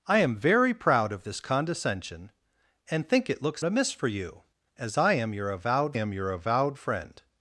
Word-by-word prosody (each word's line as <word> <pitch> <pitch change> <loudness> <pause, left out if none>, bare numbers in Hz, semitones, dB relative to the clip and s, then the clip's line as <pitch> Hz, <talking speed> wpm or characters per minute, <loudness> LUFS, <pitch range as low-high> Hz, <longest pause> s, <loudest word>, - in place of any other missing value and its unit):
I 205 +3 +6
am 150 - +3
very 245 - +5
proud 115 - +3
of 100 -3 -8
this 105 - -7
condescension; 125 - -3 0.6
and 160 -1 -2
think 255 0 +3
it - - -2
looks 155 +2 -3
amiss 265 +9 +2
for 135 - -2
you, 100 -5 -7 0.3
as 110 -2 -6
I - - +6
am 110 -3 -2
your 100 0 -4
avowed 125 +8 0
am 110 -4 -3
your 95 0 -4
avowed 125 +10 0
friend. - - -6
120 Hz, 185 wpm, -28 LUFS, 100-160 Hz, 0.6 s, I